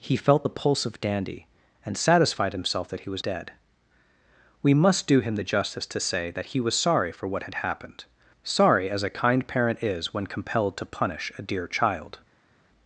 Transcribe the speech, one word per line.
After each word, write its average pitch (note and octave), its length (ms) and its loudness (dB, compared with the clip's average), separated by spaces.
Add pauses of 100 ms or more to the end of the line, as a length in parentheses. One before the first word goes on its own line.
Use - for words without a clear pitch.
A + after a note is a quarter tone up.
He C#3 120 0
felt C#3+ 300 4
the - 140 -4
pulse - 280 0
of A2+ 160 -8
Dandy, F#2+ 460 -2 (380)
and G#2 120 -6
satisfied C#3+ 560 2
himself F#2 340 -4
that F#2+ 140 -8
he - 80 -10
was F#2+ 160 -6
dead. F#2 300 -6 (1080)
We C#3+ 120 6
must F3 340 4
do C3+ 140 6
him G#2+ 160 -2
the G2 80 -4
justice - 420 -2
to - 140 -6
say F2 300 -2
that - 160 -6
he - 120 -4
was A#2 180 0
sorry A#2 360 2
for - 140 -8
what F#2+ 160 -4
had - 120 -12
happened - 500 -8 (400)
sorry A2+ 440 4
as G2+ 140 -2
a G2 140 -6
kind B2+ 300 2
parent A#2+ 340 0
is F2+ 320 -2
when G2 140 -4
compelled G2+ 480 -2
to - 100 -8
punish - 520 -4
a G#2 60 -10
dear F#2+ 220 -4
child. - 540 -2 (680)